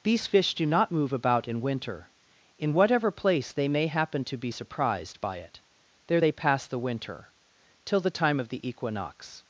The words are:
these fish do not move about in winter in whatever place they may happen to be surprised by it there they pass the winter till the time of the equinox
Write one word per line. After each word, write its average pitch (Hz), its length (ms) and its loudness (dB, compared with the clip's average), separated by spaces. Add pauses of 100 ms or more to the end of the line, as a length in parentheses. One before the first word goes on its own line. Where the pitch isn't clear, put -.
these 220 240 0
fish - 280 4
do 165 100 0
not 170 260 2
move 147 220 0
about 120 340 2
in 117 140 -4
winter 127 480 -6 (480)
in 151 160 0
whatever 214 380 4
place 175 420 0
they 143 140 0
may 147 200 2
happen 156 380 -2
to 135 120 -8
be 120 140 -6
surprised 113 720 -4
by 95 180 -4
it - 220 -16 (460)
there 170 140 2
they 160 140 4
pass 139 360 0
the 127 100 -6
winter 117 540 -6 (520)
till 196 160 2
the 180 100 0
time 147 300 0
of 117 100 -6
the - 180 -8
equinox 107 800 -8